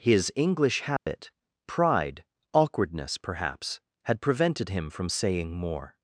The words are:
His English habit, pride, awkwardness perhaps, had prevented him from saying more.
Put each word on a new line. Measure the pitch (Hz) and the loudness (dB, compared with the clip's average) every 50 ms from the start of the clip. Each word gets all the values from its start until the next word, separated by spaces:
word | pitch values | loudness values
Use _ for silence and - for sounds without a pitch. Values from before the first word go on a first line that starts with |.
His | - 117 113 98 87 - - | 6 6 4 4 4 0 -2
English | - 151 180 185 165 147 127 - - | 0 0 0 2 2 2 2 2 -2
habit, | - - 143 135 _ - - _ - - _ _ _ _ _ _ _ | -4 -4 -4 -4 _ -6 -6 _ -12 -20 _ _ _ _ _ _ _
pride, | - - - 170 165 139 95 78 71 71 - _ _ _ _ _ _ - | -6 0 2 4 4 4 2 0 -2 -8 -12 _ _ _ _ _ _ 4
awkwardness | 156 156 151 - - 101 80 82 80 69 69 - - | 4 4 4 2 0 0 0 -2 -8 -6 -6 -8 -8
perhaps, | - - 90 82 90 71 65 - - - - - _ _ _ _ _ | -6 -8 -6 -4 -4 -4 -4 -6 -10 -10 -10 -12 _ _ _ _ _
had | - 117 110 | -2 -2 0
prevented | - 143 135 127 165 170 160 - 117 90 | 0 -2 2 2 2 0 2 -2 -4 -4
him | 95 92 80 76 | -2 -4 -4 -4
from | - - 90 87 | -6 -6 -4 -4
saying | - - - 101 92 87 82 82 82 | -2 -2 0 0 0 0 -2 -4 -6
more. | 87 87 85 80 71 65 65 _ _ | -4 -4 -4 -4 -6 -8 -12 _ _